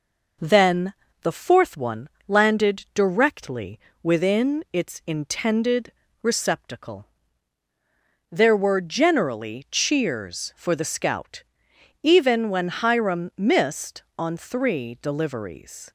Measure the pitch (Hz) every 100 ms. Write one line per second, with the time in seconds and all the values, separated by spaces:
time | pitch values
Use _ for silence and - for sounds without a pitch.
0 | _ _ _ _ 160 202 185 180 185 -
1 | _ _ 170 - - 359 349 151 120 110
2 | 135 _ - 208 214 214 208 202 - -
3 | 196 180 294 - - 123 95 107 _ _
4 | 165 170 185 208 262 294 - 180 165 -
5 | - 156 147 - 226 220 233 247 233 _
6 | _ _ 233 226 - 165 - 123 - 98
7 | - _ _ _ _ _ _ _ _ _
8 | _ _ _ 170 226 208 196 190 170 202
9 | 330 311 156 110 110 113 - - - 269
10 | 214 117 95 85 - _ - 156 156 -
11 | 156 104 - - _ _ _ _ _ _
12 | 302 359 262 233 220 185 180 - 233 233
13 | 208 175 175 - 202 339 143 - - -
14 | _ - 165 165 - 247 262 160 117 120
15 | 147 147 156 123 101 69 - - -